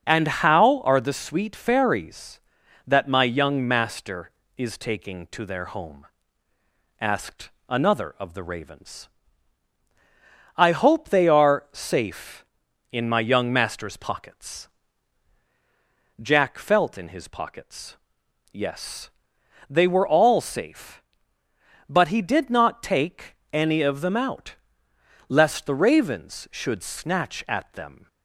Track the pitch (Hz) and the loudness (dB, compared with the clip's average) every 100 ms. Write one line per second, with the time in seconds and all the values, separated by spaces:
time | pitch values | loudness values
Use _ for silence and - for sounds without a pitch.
0 | - 160 156 - 165 156 233 285 - 135 | 2 2 2 2 4 6 6 4 2 2
1 | 123 135 - 151 214 - - 254 254 117 | 0 -8 -6 -6 -6 -6 -2 2 2 0
2 | 160 - - - _ _ _ _ - 139 | -6 -16 -20 -20 _ _ _ _ 2 2
3 | 135 131 127 127 143 139 123 120 113 - | 4 2 2 2 0 0 0 0 0 -6
4 | - 90 - _ _ - 120 - - 107 | -10 -12 -12 _ _ -8 -8 -6 -8 -8
5 | - 92 87 - 98 92 90 104 82 71 | -8 -12 -12 -12 -8 -8 -8 -10 -12 -16
6 | 71 _ _ _ _ _ _ _ _ _ | -20 _ _ _ _ _ _ _ _ _
7 | 110 104 - _ - _ _ 123 175 170 | -4 -4 -6 _ -20 _ _ 0 0 0
8 | 80 _ 95 90 87 87 76 73 - - | -4 _ -12 -10 -8 -10 -12 -20 -20 -20
9 | - _ _ _ _ _ _ _ _ _ | -20 _ _ _ _ _ _ _ _ _
10 | _ _ _ _ _ - 175 160 269 320 | _ _ _ _ _ 2 4 6 4 4
11 | - 190 170 151 147 143 _ - - 151 | 2 2 6 6 6 2 _ -14 -2 -2
12 | 104 - - - _ _ _ _ _ 123 | -2 -8 -18 -20 _ _ _ _ _ -6
13 | 117 117 113 127 123 127 113 - - - | 0 0 2 2 2 0 0 -2 -12 -10
14 | - 98 - _ - - - _ _ _ | -8 -8 -10 _ -20 -18 -20 _ _ _
15 | _ _ _ _ _ _ _ _ _ _ | _ _ _ _ _ _ _ _ _ _
16 | _ - 107 147 135 - - 208 147 - | _ -16 2 2 2 -4 0 2 2 -6
17 | 85 90 - - 78 - - - - - | -14 -14 -14 -12 -12 -12 -20 -20 -20 -20
18 | _ _ _ _ _ 104 95 - - - | _ _ _ _ _ -8 -8 -8 -14 -16
19 | - _ _ _ _ _ - 143 180 185 | -18 _ _ _ _ _ -2 2 2 2
20 | 180 156 233 202 - - 80 - - - | 2 4 6 4 -2 -10 -10 -16 -20 -20
21 | _ _ _ _ _ _ _ _ - 151 | _ _ _ _ _ _ _ _ -2 2
22 | 160 226 170 294 262 240 233 - - 170 | 2 0 0 -2 2 2 2 0 -2 -2
23 | 165 - - _ _ 151 160 156 143 139 | -2 -6 -20 _ _ -2 0 2 0 -2
24 | 175 220 269 - - - _ _ _ _ | -4 -2 -4 -8 -16 -20 _ _ _ _
25 | _ _ _ 135 156 - - 139 208 311 | _ _ _ 2 2 0 -6 0 4 4
26 | 196 98 71 - - - - 104 - - | 2 -6 -8 -18 -16 -8 -6 -6 -8 -12
27 | 156 180 143 - - 107 - - 73 67 | -6 -6 -6 -12 -6 -6 -6 -16 -16 -18
28 | _ _ | _ _